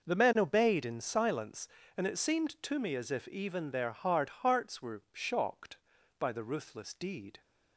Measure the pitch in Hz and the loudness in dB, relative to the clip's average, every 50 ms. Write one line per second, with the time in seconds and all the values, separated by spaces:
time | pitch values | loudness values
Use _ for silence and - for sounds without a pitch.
0 | _ 160 175 190 240 254 226 220 196 139 - 214 233 226 208 156 131 120 117 117 | _ -2 4 6 6 6 6 4 2 4 6 6 6 6 4 2 0 -2 -6 -6
1 | - - - 220 226 233 170 117 110 107 - - - - - - - - _ - | -6 -2 0 2 2 2 2 0 -4 -6 -10 -14 -16 -16 -18 -20 -20 -10 _ -2
2 | 185 190 - - - - 320 330 320 285 - _ - - 285 294 247 180 139 127 | -2 -2 0 0 0 0 2 2 0 -2 -4 _ -6 -4 -2 -2 0 0 -2 -2
3 | 117 104 139 120 - - - 196 196 202 170 180 160 143 127 127 123 117 110 - | -2 -2 -2 -2 -2 -6 -8 -6 -6 -4 -4 -4 -4 -2 -2 -2 -2 -2 -4 -2
4 | - 185 175 160 139 - - - - 254 254 247 - - - - 127 120 110 101 | 0 2 2 2 2 0 -6 0 2 2 2 2 0 -4 -12 -10 -8 -8 -8 -8
5 | _ _ _ - - - 240 226 127 98 - _ - - - _ _ _ _ _ | _ _ _ -8 -4 -2 0 0 0 -2 -4 _ -18 -20 -20 _ _ _ _ _
6 | _ _ _ _ 143 127 110 117 110 113 143 156 - - - 117 104 - - _ | _ _ _ _ -2 -2 0 -2 -4 -4 -4 -6 -6 -10 -14 -12 -12 -12 -10 _
7 | 175 190 196 135 98 98 - - _ _ _ _ _ _ _ | -6 -6 -6 -8 -10 -14 -16 -20 _ _ _ _ _ _ _